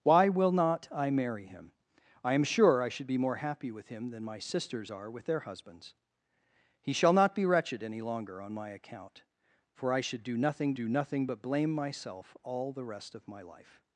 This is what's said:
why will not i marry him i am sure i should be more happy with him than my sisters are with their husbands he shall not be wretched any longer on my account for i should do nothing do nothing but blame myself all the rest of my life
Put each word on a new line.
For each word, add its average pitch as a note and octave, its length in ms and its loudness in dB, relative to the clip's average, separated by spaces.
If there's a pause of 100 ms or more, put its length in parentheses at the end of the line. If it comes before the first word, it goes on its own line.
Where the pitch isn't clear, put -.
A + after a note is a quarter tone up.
why F3 260 8
will F#3 220 4
not E3 400 2
i C#3+ 180 0
marry B2 360 -2
him F2 260 -18 (520)
i B2+ 100 2
am C#3+ 100 4
sure D3+ 380 6
i B2 80 -2
should C3 180 -8
be C3 100 0
more B2+ 200 0
happy D3 340 -6
with G#2+ 180 -14
him A#2 200 -8
than A2+ 140 -10
my A2 160 -8
sisters A2 520 -6
are G#2 200 -10
with A#2 160 -12
their D#3+ 140 -2
husbands F2+ 540 -14 (880)
he C#3 100 -4
shall E3+ 200 6
not G3 240 4
be G3 100 0
wretched D#3+ 360 0
any A2 200 -8
longer G#2+ 400 -8
on G2+ 100 -10
my G#2+ 180 -8
account G2 520 -16 (520)
for B2+ 180 -2
i C3 80 2
should A#2+ 240 -6
do B2 120 -4
nothing C#3+ 380 0
do A#2+ 120 -4
nothing C#3 400 0
but A#2+ 160 -6
blame D3 300 0
myself C#3 720 -8
all B2+ 300 -6
the C3 120 -8
rest G#2+ 300 -10
of A2 140 -16
my G2+ 140 -14
life - 400 -20 (140)